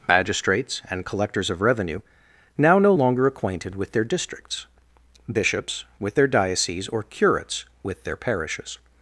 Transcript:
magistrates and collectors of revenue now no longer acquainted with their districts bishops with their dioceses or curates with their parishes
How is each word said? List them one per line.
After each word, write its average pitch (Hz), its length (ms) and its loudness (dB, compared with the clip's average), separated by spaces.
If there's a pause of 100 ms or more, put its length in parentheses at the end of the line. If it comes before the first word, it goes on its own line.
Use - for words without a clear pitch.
magistrates 95 800 0
and 92 160 -6
collectors 101 440 -4
of 90 120 -4
revenue 101 400 0 (560)
now 165 220 6
no 202 140 6
longer 127 360 4
acquainted 95 480 -4
with 98 160 -6
their 113 120 0
districts - 640 -8 (680)
bishops - 540 -2 (140)
with 98 160 -6
their 139 120 6
dioceses 95 600 0
or 110 160 -6
curates - 640 -2 (180)
with 95 200 -6
their 76 120 -6
parishes - 640 -6 (240)